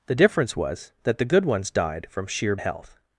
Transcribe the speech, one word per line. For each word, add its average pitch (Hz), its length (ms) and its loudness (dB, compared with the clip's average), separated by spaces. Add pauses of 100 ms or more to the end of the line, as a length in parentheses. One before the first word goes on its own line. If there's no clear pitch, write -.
The 127 80 0
difference 156 420 4
was 80 360 -4 (120)
that 120 140 0
the 123 80 0
good 180 200 4
ones 104 240 -2
died 82 400 -2
from 95 160 -6
sheer 101 320 -2
health. - 420 -8 (180)